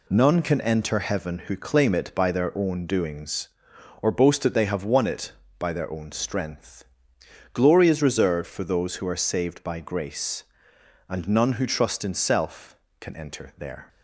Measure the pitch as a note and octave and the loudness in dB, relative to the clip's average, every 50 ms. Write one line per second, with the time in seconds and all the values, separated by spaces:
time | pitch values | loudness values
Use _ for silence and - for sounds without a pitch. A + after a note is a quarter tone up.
0 | _ _ F#2 A2 B2+ C#3+ E3+ F3 D3+ - D3+ C3 - A2+ A2+ A2+ G#2+ - A2+ G#2 | _ _ 4 4 6 6 4 2 2 2 0 0 2 0 0 0 0 0 -2 -2
1 | - - G#2 G2 - F2+ F2 F2 - - G2+ - - - - D3 C#3+ A#2+ F#2 E2+ | 0 -2 -4 -2 -2 -4 -8 -8 -6 -8 -8 -8 -6 0 2 2 4 4 2 0
2 | D#2 - - - F#2 F#2 E2+ F2+ F2+ F2 - - G2+ F#2+ F2+ F2+ F2 D#2+ F#2+ F#2 | -2 -4 -2 0 0 0 0 0 -2 -2 -2 -4 -4 -4 -4 -4 -4 -2 -2 -2
3 | E2+ D#2 D2 D2 D#2 D2+ - - - _ _ _ _ _ - - - - - - | -2 -2 -6 -10 -10 -10 -10 -10 -10 _ _ _ _ _ -20 -20 -20 -20 -14 -2
4 | - A2 G2 - C3 C#3+ C#3 - - B2+ - A#2 G#2+ G2 G#2 F#2 G2 G#2 A#2+ C3 | -2 -2 4 6 6 6 6 4 0 0 2 2 2 2 0 -4 0 2 2 2
5 | A#2 F#2 C2+ - - - - _ _ _ _ _ E2+ F2 E2 E2 D#2 - D#2 D#2 | 2 2 -2 -4 -8 -14 -16 _ _ _ _ _ -6 -4 -4 -4 -6 -6 -8 -10
6 | D#2 D2+ - - - - - G2 E2 D#2 D2 D2 - - - - - _ _ _ | -10 -12 -10 -10 -8 -6 -4 -6 -4 -6 -10 -14 -20 -20 -20 -20 -20 _ _ _
7 | _ _ _ _ - - - - - _ _ B2 B2 C#3+ E3 F#3 F3+ E3+ D#3 D3 | _ _ _ _ -20 -20 -20 -20 -20 _ _ 4 6 6 8 8 6 6 4 4
8 | D3+ C3+ A#2 A#2 G#2 F#2 F2 F2 E2+ - - - F#2+ F2 F#2 F2 F2+ F2+ - - | 2 2 4 4 4 4 2 0 -2 -6 -8 -8 -4 -2 0 0 0 -2 -4 -6
9 | G2 F#2 F2 E2+ - - - F#2 F2 F2 E2+ - _ F2 E2 E2+ D#2 - F2 F2 | -4 -4 -4 -4 -4 -2 -2 -2 -2 -4 -6 -8 _ -8 -8 -8 -8 -6 -6 -6
10 | D2+ C#2+ - - - - - - - _ _ _ _ _ _ _ _ _ _ _ | -6 -6 -8 -10 -8 -8 -10 -10 -14 _ _ _ _ _ _ _ _ _ _ _
11 | _ - F#2 F#2 E2+ G2 G#2 A2+ A#2 C3 B2 G#2+ C3 A#2 - - A#2+ G#2 - - | _ -6 -6 -6 -2 2 2 2 4 2 0 -2 -2 -4 0 0 0 -2 -2 -6
12 | - G2 F2+ - - - B2+ G2 D#2+ D#2+ - - - - _ _ _ _ _ _ | -6 -6 -4 -4 0 0 0 0 0 -4 -8 -20 -20 -20 _ _ _ _ _ _
13 | - - - D#2+ D#2 C#2+ - - C#2 C2 _ - D2+ C#2 C2 C#2+ - _ _ _ | -14 -14 -12 -10 -12 -12 -12 -14 -16 -18 _ -12 -12 -12 -12 -12 -16 _ _ _